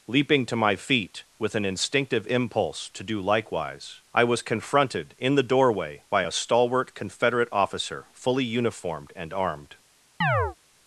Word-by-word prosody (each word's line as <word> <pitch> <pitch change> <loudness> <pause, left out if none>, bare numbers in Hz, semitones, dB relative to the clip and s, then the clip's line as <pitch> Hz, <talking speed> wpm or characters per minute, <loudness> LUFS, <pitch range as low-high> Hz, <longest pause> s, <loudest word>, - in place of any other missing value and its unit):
Leaping 145 -2 +3
to - - -3
my 105 -3 +3
feet 110 0 0
with 110 - -3
an 110 -2 -1
instinctive 100 +9 0
impulse 125 -2 -1
to - - -12
do 105 +1 -4
likewise, 105 +3 -2
I - - +7
was 120 -1 +2
confronted 125 +3 0
in 130 +2 +2
the 140 - +5
doorway 120 - +2
by - - +3
a - - -4
stalwart 125 +2 +2
Confederate 120 +4 0
officer 95 -8 -1
fully 130 +1 0
uniformed 110 -11 -3
and 80 +1 -11
armed. 80 -7 -4
115 Hz, 145 wpm, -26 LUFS, 95-125 Hz, -, I